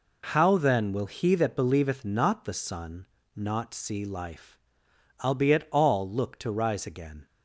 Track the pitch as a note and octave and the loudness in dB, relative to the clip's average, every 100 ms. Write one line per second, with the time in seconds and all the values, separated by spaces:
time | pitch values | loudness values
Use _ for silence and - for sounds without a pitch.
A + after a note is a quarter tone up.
0 | _ _ - D#3 F3 G3 C#3 A#2+ G#2 G2 | _ _ -2 4 4 6 4 4 2 -2
1 | G2+ - F3 F#3 C3+ - B2+ C#3 C#3 C3 | -6 -2 2 2 2 2 2 2 2 -2
2 | G#2 G#2 D#3+ A3 - F#2 - F2+ E2 E2+ | -4 0 0 0 -6 -8 -8 -10 -10 -12
3 | F#2 _ _ - G#2 A2 A2+ - - G#2 | -16 _ _ -8 -4 -4 -6 -12 -8 -6
4 | G2+ F#2 F2 D#2+ - _ _ _ _ _ | -6 -8 -10 -12 -20 _ _ _ _ _
5 | _ _ B2+ C3 C#3 D#3 - C#3+ D#3 G2+ | _ _ -4 2 4 4 2 2 4 2
6 | F#2+ A2 A#2+ - A#2+ G#2 A2+ G2+ - E2 | -2 -2 -4 -4 -6 -2 -2 -2 -8 -12
7 | D#2+ D2+ - _ | -14 -16 -20 _